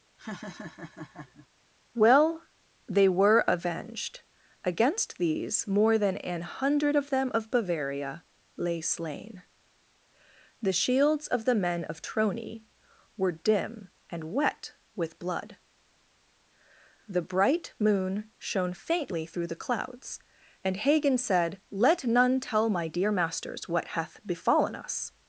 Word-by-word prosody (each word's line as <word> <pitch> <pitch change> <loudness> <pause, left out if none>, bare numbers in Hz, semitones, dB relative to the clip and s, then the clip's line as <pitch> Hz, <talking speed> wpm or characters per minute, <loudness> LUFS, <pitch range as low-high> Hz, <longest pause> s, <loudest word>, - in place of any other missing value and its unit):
Well 290 +9 +6 0.4
they 195 -1 +5
were 200 +5 +6
avenged. 190 - -3 0.4
Against 230 - +1
these, 325 -5 0
more 215 +3 +4
than 200 -2 +1
an 175 -2 -5
hundred 290 +10 0
of 285 -1 +2
them 265 -2 0
of 225 -1 -1
Bavaria 150 - -2 0.4
lay 170 -1 -2
slain. 175 +6 -4 1.2
The 195 -4 0
shields 280 - +3
of 245 -3 -2
the 250 - +4
men 175 -5 0
of 150 0 -9
Trony 220 +5 -3 0.5
were 190 -2 +1
dim 205 +3 -1 0.2
and 165 -2 -7
wet 270 - -2 0.2
with 165 -3 -5
blood. 180 +1 -5 1.5
The 180 -4 -1
bright 195 - +1
moon 210 0 0
shone 180 -2 -2
faintly 200 - -3
through 170 +1 -5
the 165 -1 -8
clouds, 250 +1 -5 0.5
and 190 0 0
Hagen 280 +4 +3
said, 185 -6 0
"Let 255 - +3
none 250 +2 +4
tell 225 -3 +1
my 170 -5 -1
dear 190 +6 0
masters 170 -4 -3
what - - -2
hath - - -4
befallen - - +1
us. - - -5
210 Hz, 120 wpm, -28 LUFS, 175-250 Hz, 1.5 s, Well